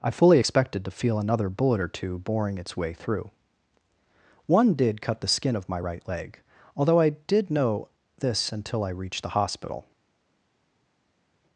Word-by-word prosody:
I - - +1
fully 170 -2 +8
expected 125 -6 +2
to 95 - -6
feel 110 +2 -1
another 105 -1 0
bullet 115 +2 +1
or 85 - -2
two 90 +1 -7
boring 105 0 -3
its 90 - -10
way 85 -2 -3
through. 85 - -5 1.2
One 190 +4 +6
did 115 -6 +1
cut 115 -1 -4
the 100 - -6
skin 125 +3 +2
of 95 -2 -8
my 90 -1 -4
right 85 -1 -7
leg, - - -8 0.4
although 165 +4 +5
I 155 -2 +5
did 190 +7 0
know 125 -9 0 0.3
this 125 -7 0
until 110 0 -4
I 95 - -4
reached 95 0 -6
the - - -7
hospital. - - -3
110 Hz, 165 wpm, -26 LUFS, 95-140 Hz, 1.2 s, fully